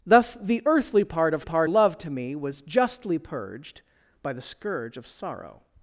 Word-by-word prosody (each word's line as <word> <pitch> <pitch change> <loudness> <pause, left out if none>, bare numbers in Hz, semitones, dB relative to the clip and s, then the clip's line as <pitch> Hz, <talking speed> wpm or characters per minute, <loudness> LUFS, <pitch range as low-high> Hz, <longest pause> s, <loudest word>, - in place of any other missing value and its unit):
Thus 240 +1 +7
the 230 +1 -1
earthly 285 -9 +4
part 160 -4 +1
of 155 - -2
part 160 -1 +1
love 210 +4 +5
to 165 -7 -10
me 130 0 -6
was 140 -1 -7
justly 235 - 0
purged - - -11 0.4
by 140 - -4
the 125 - -11
scourge 130 - -7
of 125 - -14
sorrow. - - -11
165 Hz, 175 wpm, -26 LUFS, 140-230 Hz, 0.4 s, Thus